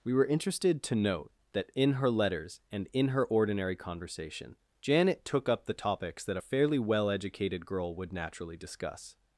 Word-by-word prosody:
We 120 - -1
were 135 +1 +6
interested 170 +1 +2
to 125 - -1
note 100 -6 0 0.2
that - - -3
in 135 +1 +5
her 135 -1 +3
letters 105 -5 0
and 100 -2 -5
in 135 +1 +3
her 130 -1 +3
ordinary 105 -5 +2
conversation 85 -3 -9 0.3
Janet 170 +6 +4
took 140 -2 -1
up 120 -2 +1
the - - -2
topics - - -3
that - - -3
a - - -3
fairly 145 +2 +2
well 105 -3 +2
educated 95 -2 -3
girl 90 -3 -4
would 95 -1 -8
naturally 85 -1 -7
discuss. - - -10
110 Hz, 180 wpm, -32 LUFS, 95-135 Hz, 0.3 s, were